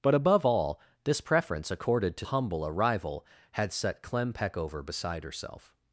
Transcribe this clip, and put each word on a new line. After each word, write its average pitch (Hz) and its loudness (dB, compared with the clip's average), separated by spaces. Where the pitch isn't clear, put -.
But 139 6
above 180 4
all, 92 2
this 147 0
preference 117 0
accorded 98 0
to 104 -8
humble 104 -2
a 78 -4
rival 92 0
had 107 -2
set - -4
Clem 123 -4
Peckover 78 -4
beside 80 -6
herself. - -14